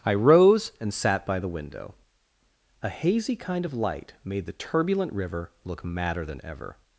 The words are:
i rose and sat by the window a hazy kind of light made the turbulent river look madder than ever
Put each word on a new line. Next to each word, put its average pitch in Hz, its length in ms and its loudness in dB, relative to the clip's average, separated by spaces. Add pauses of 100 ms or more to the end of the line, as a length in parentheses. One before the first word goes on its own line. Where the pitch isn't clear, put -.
i 107 100 2
rose 175 640 6
and 107 140 -4
sat 98 320 0
by 95 140 -2
the 92 80 -4
window 73 480 -10 (840)
a 107 80 -4
hazy 220 460 -2
kind 180 300 -4
of 151 100 -6
light 95 400 -4 (100)
made 95 220 -4
the - 60 -8
turbulent 185 600 -2
river 87 400 -6 (120)
look 87 200 -8
madder 87 400 -2
than 73 200 -10
ever 73 340 -12 (200)